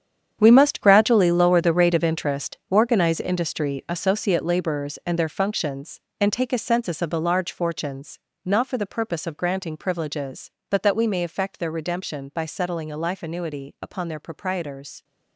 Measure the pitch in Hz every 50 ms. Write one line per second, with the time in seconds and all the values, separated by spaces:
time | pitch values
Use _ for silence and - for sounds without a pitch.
0 | _ _ _ _ _ _ _ _ 214 226 240 262 285 277 - - - 202 196 208
1 | 220 - 240 214 180 175 175 175 175 180 180 175 165 175 165 175 175 175 170 160
2 | 165 160 165 - - 147 139 143 - - - _ _ _ 185 208 233 240 240 202
3 | 175 165 165 - - - 180 170 170 - - - 151 143 139 135 _ - 175 -
4 | - 190 202 214 - 208 180 151 135 170 175 180 175 170 147 147 143 143 - -
5 | _ 175 170 165 165 156 - - 190 208 208 - - 147 135 139 139 - - -
6 | _ _ _ _ 208 202 - - 254 - - 233 - - 233 240 226 - 160 -
7 | 175 151 170 160 160 175 175 185 180 - - _ 175 170 165 - - 143 135 135
8 | 139 - - _ _ _ _ _ _ 180 202 220 262 - - 226 208 - - -
9 | 226 _ 170 156 - 170 147 - 180 175 185 190 - 165 156 - - 185 175 170
10 | 156 151 - 151 139 135 135 - - - _ _ _ _ - 196 - 208 - 214
11 | 233 220 202 180 175 165 _ - 190 196 _ _ 170 160 160 165 156 175 170 180
12 | - - 156 143 139 139 _ 165 160 156 - - 180 180 175 165 156 156 151 151
13 | 165 170 190 - - 156 165 175 175 160 147 143 135 135 _ _ - - - 190
14 | 175 165 156 151 - - 151 - - 185 190 185 160 147 139 135 143 - - -
15 | _ _ _ _ _ _ _